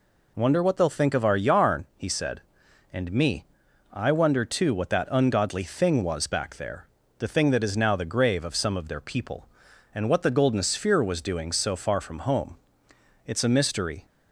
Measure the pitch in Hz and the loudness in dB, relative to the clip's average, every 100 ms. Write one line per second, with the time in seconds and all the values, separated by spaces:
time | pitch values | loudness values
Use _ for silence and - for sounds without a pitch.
0 | _ _ _ - 123 160 180 185 165 - | _ _ _ -2 2 4 2 2 2 4
1 | 143 131 110 101 107 190 143 76 - _ | 2 4 2 4 4 4 4 0 -6 _
2 | 95 - 71 - _ _ _ _ _ 92 | -6 -4 -6 -8 _ _ _ _ _ -8
3 | 90 107 147 76 - _ _ _ _ 101 | -4 0 0 -2 -10 _ _ _ _ -4
4 | 117 156 160 131 113 - 175 95 90 98 | 0 2 2 2 -2 0 0 0 0 -2
5 | - 131 131 110 104 92 92 - 180 143 | 0 2 2 2 0 -4 -8 0 2 2
6 | 90 76 - 87 69 - 62 - - _ | 0 -4 -4 -4 -6 -10 -12 -12 -18 _
7 | _ _ 113 160 151 127 107 104 110 98 | _ _ -2 2 2 2 0 2 2 2
8 | 85 110 127 90 82 - 110 98 80 76 | -2 0 2 0 -4 -4 -2 -4 -6 -10
9 | - 123 - - - _ - - _ 107 | -6 -8 -6 -12 -14 _ -20 -20 _ -4
10 | 107 175 165 131 139 107 95 - 208 196 | 0 2 2 2 2 2 -2 -2 2 2
11 | 101 87 98 85 82 - 107 92 - 98 | 2 -2 -4 -4 -4 -4 -2 -2 0 -2
12 | - 80 98 131 - - _ _ _ - | -4 -8 -2 -2 -4 -14 _ _ _ -20
13 | _ _ - 117 120 127 139 - 87 76 | _ _ -8 -2 2 2 2 -2 -6 -6
14 | _ _ _ | _ _ _